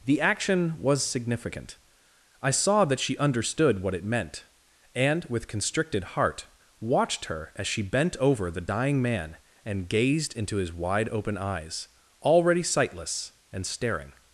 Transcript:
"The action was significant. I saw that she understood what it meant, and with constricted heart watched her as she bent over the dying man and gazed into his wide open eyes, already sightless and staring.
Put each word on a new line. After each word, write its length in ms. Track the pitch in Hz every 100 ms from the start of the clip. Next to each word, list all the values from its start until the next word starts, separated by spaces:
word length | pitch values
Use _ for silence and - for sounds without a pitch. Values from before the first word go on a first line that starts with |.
"The 160 | 123 143
action 600 | 170 208 - 185 170 160
was 220 | - 143
significant. 720 | - 131 117 117 92 78 58 - _ _ _ _ _ _
I 80 | 135
saw 360 | 135 - 208
that 140 | 165 127
she 180 | - 127
understood 680 | 143 120 107 - 156 101
what 100 | 95
it 220 | 90 101
meant, 300 | 117 82 - - _ _ _ _
and 300 | 123 139 160
with 220 | 170 117 -
constricted 680 | 107 - - 156 101 92
heart 320 | - 107 - - _ _ _
watched 460 | 110 151 226 -
her 260 | - 80 78
as 120 | - 98
she 160 | -
bent 340 | 95 127 170 -
over 320 | 135 123 90
the 180 | 87 87
dying 360 | 104 135 143
man 340 | 123 110 80 82 _ _ 113
and 240 | 98 90
gazed 460 | 107 127 160 147 123
into 180 | 101 104
his 160 | 87
wide 380 | 85 87 101 113
open 260 | 110 107 101
eyes, 540 | 98 90 80 - - _ _ _
already 420 | 135 170 175 175
sightless 720 | 165 151 127 - - - - _ _
and 140 | 95 92
staring. 480 | - 120 85 69 - _